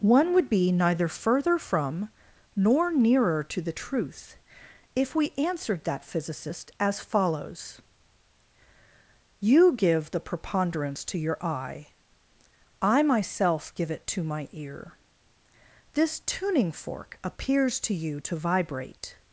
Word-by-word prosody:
One 265 Hz, +12 st, +6 dB
would 365 Hz, -7 st, +4 dB
be 185 Hz, -4 st, +3 dB
neither 175 Hz, -1 st, +3 dB
further 275 Hz, -, +2 dB
from 170 Hz, -, -2 dB, 0.5 s
nor 255 Hz, -, +4 dB
nearer 235 Hz, -, +4 dB
to 180 Hz, -, -5 dB
the 165 Hz, 0 st, -4 dB
truth 255 Hz, +10 st, -6 dB, 0.6 s
if 265 Hz, 0 st, 0 dB
we 310 Hz, -2 st, +1 dB
answered 280 Hz, -, -2 dB
that 140 Hz, -, -4 dB
physicist 160 Hz, 0 st, -7 dB
as 200 Hz, 0 st, +1 dB
follows: 180 Hz, -8 st, -2 dB, 1.6 s
"You 305 Hz, -, +7 dB
give 165 Hz, -8 st, +2 dB
the 175 Hz, -, -2 dB
preponderance 165 Hz, -4 st, -3 dB
to 180 Hz, -, -3 dB
your 160 Hz, 0 st, -2 dB
eye; 150 Hz, -3 st, -6 dB, 0.9 s
I 285 Hz, -, +5 dB
myself 195 Hz, -, +1 dB
give 165 Hz, -2 st, -4 dB
it 160 Hz, -, -8 dB
to 185 Hz, -, -2 dB
my 150 Hz, -2 st, -5 dB
ear. 145 Hz, -3 st, -12 dB, 1.0 s
This 315 Hz, +1 st, +1 dB
tuning 335 Hz, -, 0 dB
fork -, -, -11 dB
appears 270 Hz, -2 st, 0 dB
to 215 Hz, -, 0 dB
you 160 Hz, -5 st, -5 dB
to 170 Hz, +4 st, -4 dB
vibrate. 160 Hz, -6 st, -3 dB
185 Hz, 125 wpm, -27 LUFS, 160-260 Hz, 1.6 s, You